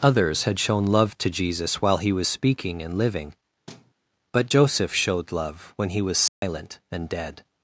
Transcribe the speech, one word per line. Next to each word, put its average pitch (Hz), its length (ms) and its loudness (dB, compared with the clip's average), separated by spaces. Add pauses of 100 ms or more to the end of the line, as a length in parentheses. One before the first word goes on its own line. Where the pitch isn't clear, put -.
Others 107 420 4
had 98 140 0
shown 104 280 0
love 107 320 4
to 101 100 -2
Jesus 85 500 -4
while 98 180 4
He 101 140 0
was 92 160 0
speaking 95 560 -2
and 85 160 -6
living, 95 360 -2 (1000)
but 123 180 0
Joseph 139 460 2
showed 90 400 -2
love 80 420 -6
when 101 140 -2
He 101 100 -2
was 92 180 0
silent - 640 -4 (100)
and 85 200 -6
dead. 80 340 -8 (200)